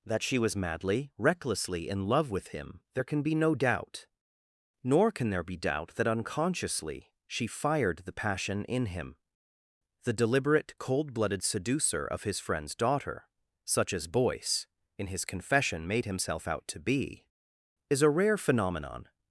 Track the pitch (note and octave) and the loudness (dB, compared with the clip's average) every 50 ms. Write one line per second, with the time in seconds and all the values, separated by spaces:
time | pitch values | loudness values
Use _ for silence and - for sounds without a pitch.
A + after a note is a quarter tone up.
0 | _ G2+ A2 G#2+ - - C#3 B2+ A2+ G#2+ - G2+ F#2 E2+ D#2+ E2+ - F#2+ G2+ B2 | _ -2 -2 -2 0 0 2 2 2 2 2 0 -2 -2 -2 -2 0 0 0 0
1 | C#3+ C#3 _ - G#2 D3 F3+ - - C3 G2+ - - - F2+ E2+ E2+ - G2 G2 | -2 -6 _ 0 2 2 2 2 -2 -2 -2 -2 -2 -2 -4 -4 -2 -2 -2 -2
2 | F#2+ G2 A#2+ D3+ D#3+ C3 G2+ F2+ - - - D2 D2 C2+ - F2+ _ _ _ C3 | 2 2 2 2 2 0 -4 -4 -4 -6 -10 -10 -10 -10 -14 -18 _ _ _ -6
3 | B2+ - D3+ D3 C#3 D#3 D#3 D#3 D#3+ D#3+ D#3 A#2 C3+ B2 A2 E2 - _ - - | -4 -2 -2 -2 0 0 2 2 2 2 2 2 2 2 2 0 -4 _ -14 -18
4 | - _ _ _ _ _ _ _ _ _ _ _ _ _ _ _ - B2+ C3+ E3 | -18 _ _ _ _ _ _ _ _ _ _ _ _ _ _ _ 0 4 4 6
5 | G#3+ A3+ - - C3 G#2+ G2 F2+ D#2+ F2 F2+ E2+ - F2 D2 D2+ E2 - - - | 6 4 2 0 -2 0 0 0 -2 -4 -8 -2 0 0 0 0 -4 -6 -2 0
6 | A2+ A2 A2+ A#2 G#2+ - - D3+ D#3 F#3 F3 - - E2+ - - D#2 D#2 C#2 C2+ | 2 2 2 0 -2 -4 -2 0 0 0 0 -2 -2 -2 -2 -4 -4 -6 -8 -8
7 | - _ _ _ _ _ - - A#2+ G#2 - - - D3 D#3 D#3 B2 F#2 E2 - | -12 _ _ _ _ _ -4 -4 -4 -4 -4 -2 0 2 2 4 4 2 2 0
8 | - - - - - G#2+ F#2+ F2+ - - G2 G2+ - - A#2 B2+ B2+ G2+ F2 F2+ | -6 -12 -8 -2 -2 0 0 0 -2 -2 -2 -2 -2 0 0 0 0 0 -2 -6
9 | C#2+ C2 C2+ _ _ _ _ _ _ _ _ _ _ _ _ _ _ _ _ _ | -6 -8 -12 _ _ _ _ _ _ _ _ _ _ _ _ _ _ _ _ _
10 | _ A#2+ A2+ G#2+ A#2+ A2 B2 C3+ C3 D3 D3+ D3+ - - - _ - - C3 C#3+ | _ -2 2 2 4 4 4 4 4 6 4 4 2 0 -14 _ -2 0 0 0
11 | D#3 D3 A#2 A2+ G#2+ G2 G2 F#2+ - - - G#2 F2 A#2 C3 D#3 - - - D#2+ | 0 -2 0 0 0 0 0 0 -2 -2 -2 0 0 0 0 2 2 0 0 0
12 | C#2 - - F2+ - G#2 F#2 - - - F#2+ D#2 D2+ C#2+ - - A#2 A#2+ C#3+ C#3 | -2 -4 -6 -4 -4 -4 -4 -4 -2 -2 -2 -2 -2 -8 -4 0 0 2 2 0
13 | - - B1+ - - _ _ _ _ _ _ _ _ - - A#2+ G#2 - G#2 F2 | -2 -6 -10 -10 -14 _ _ _ _ _ _ _ _ 0 2 2 2 0 0 -4
14 | D#2 E2+ F2 B2 B2+ G2+ C#2+ - - - - - - _ _ _ _ _ _ - | -4 0 2 2 2 2 0 -2 -2 -2 -2 -2 -4 _ _ _ _ _ _ -8
15 | G#2 F#2+ F#2+ F#2 - - - F2+ - - C#3 C#3 C3+ - G2 D#2+ D#2+ F2 G#2 A#2+ | -8 -6 -4 -6 -6 -4 -6 -8 -2 2 2 2 2 2 -4 -4 -4 -2 -2 -2
16 | A#2+ G#2+ F#2+ F#2 - - D#2+ D#2+ - F2 D#2+ C2+ _ - - - D#2+ G#2+ C3+ C#3+ | 0 -2 -4 -4 -2 -4 -4 -4 -2 -4 -4 -4 _ -10 -12 -4 0 0 0 0
17 | F#2+ - - - _ _ _ _ _ _ _ _ _ _ _ _ _ _ C#3+ C3 | 0 -4 -8 -14 _ _ _ _ _ _ _ _ _ _ _ _ _ _ 4 6
18 | D3+ D3+ C#3+ E3+ G3 G#3+ G#3+ G3 - - C3 A#2 G2 F#2 F2+ D#2 C#2+ C2 A#1+ A#1+ | 6 6 6 4 4 2 2 2 2 2 4 4 2 2 0 -2 -6 -8 -10 -12
19 | - - _ _ _ _ | -14 -16 _ _ _ _